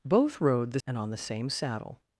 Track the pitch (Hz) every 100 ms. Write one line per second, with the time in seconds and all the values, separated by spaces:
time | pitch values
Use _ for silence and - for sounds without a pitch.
0 | 135 202 294 - 147 123 120 131 - 120
1 | 107 110 - 110 127 - 143 110 - -
2 | _